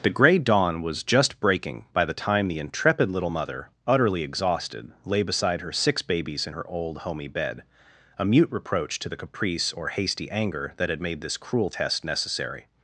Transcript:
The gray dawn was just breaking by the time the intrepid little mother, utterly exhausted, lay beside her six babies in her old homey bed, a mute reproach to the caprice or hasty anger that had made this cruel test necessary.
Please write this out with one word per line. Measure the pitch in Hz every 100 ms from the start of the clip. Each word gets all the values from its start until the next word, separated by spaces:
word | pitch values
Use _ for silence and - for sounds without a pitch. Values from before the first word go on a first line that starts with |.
The | 104
gray | 92 139 185
dawn | 123 104 90 82
was | 82 76
just | - 123 139 -
breaking | 104 92 - 57 -
by | 90
the | 80
time | 78 - 104 98
the | 78
intrepid | 73 - 156 156 113
little | 92 87
mother, | 82 73 65 - _
utterly | - 135 117 90
exhausted, | 73 69 95 82 - 55 57 -
lay | 92 101
beside | 92 - 95 87
her | 87
six | - 147 143
babies | - 85 78 73 -
in |
her | 78 -
old | 87 82 76
homey | 92 76 71
bed, | 85 71 60 - _ - - _ -
a |
mute | 98 123 165
reproach | 107 - 95 76 -
to | 85
the | 82
caprice | - - 101 82 -
or | - 76
hasty | - 95 - 82
anger | 104 107 76 69 -
that | 85
had | 78
made | 87 80
this | 76 -
cruel | - 123 95
test | - 69 -
necessary. | 80 73 - - 64 67 - _